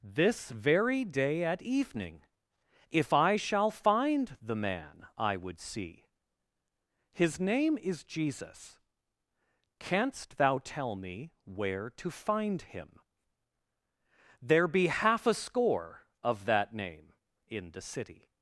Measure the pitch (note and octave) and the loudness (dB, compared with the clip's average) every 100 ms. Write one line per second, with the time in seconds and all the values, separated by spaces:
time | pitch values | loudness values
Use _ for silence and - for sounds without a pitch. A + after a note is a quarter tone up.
0 | G2+ G#2 F#3 A#3+ - A2+ A#2+ E3+ A#3 C4 | -4 4 4 4 -8 -2 4 4 4 0
1 | A3+ C3+ C3+ D#3+ E3 F#3 A3+ C4+ C4+ A#2 | -2 0 0 0 -2 -4 -2 -2 0 -4
2 | F2 D#2+ _ _ _ _ _ _ _ D#3+ | -8 -10 _ _ _ _ _ _ _ 0
3 | C#3+ D3 E3 G#3 - G3+ G#3+ - G#3+ G#3+ | 4 4 6 2 0 2 0 2 2 2
4 | C#4+ D4 B3+ C3 A2+ A2 G2+ F2+ D2+ D#2 | 2 0 -2 -8 -4 -2 0 -2 -8 -20
5 | - - A2 F#2+ F#2 E2+ - A2 F2 E2 | -18 -2 -2 0 -6 -10 -10 -8 -8 -12
6 | _ _ _ _ _ _ _ _ _ _ | _ _ _ _ _ _ _ _ _ _
7 | _ - E3+ D3+ F#3+ B3 D#4 D4 F#3 E3 | _ 0 0 2 -2 0 0 0 -4 -6
8 | - D#3+ D#3 - - - - - _ _ | -8 -4 -4 -4 -14 -16 -20 -20 _ _
9 | _ _ _ _ _ _ _ _ - F#3 | _ _ _ _ _ _ _ _ -2 0
10 | C4 - - - C#3 C3+ - - B2+ G2 | 0 -4 -16 2 2 2 -4 -6 -6 -6
11 | F#2 F#2 D#3+ _ - F#2+ G2+ F#2+ A2+ - | -8 -10 -12 _ -14 -4 -2 -2 -6 -8
12 | F3+ - - G#3+ G#3+ F#3 - F#2 D#2 - | -10 -6 -2 -2 -2 -4 -6 -14 -14 -20
13 | _ _ _ _ _ _ _ _ _ _ | _ _ _ _ _ _ _ _ _ _
14 | _ _ _ _ A#2+ D#3+ F3 F#3 F3 - | _ _ _ _ 4 4 6 2 2 2
15 | G#3+ A3+ A#3+ G#3+ - B3+ A#3 G2+ E2 - | 2 4 2 0 -2 0 2 0 -4 -16
16 | _ _ A#2+ G#2+ G2+ G#2+ G2+ A2 F#2+ D#2 | _ _ -2 0 2 2 2 -6 -8 -10
17 | D#2+ _ _ _ _ A2 F2 F2+ - C#3+ | -20 _ _ _ _ -10 -8 -12 -10 -10
18 | A2 F#2+ _ _ | -10 -14 _ _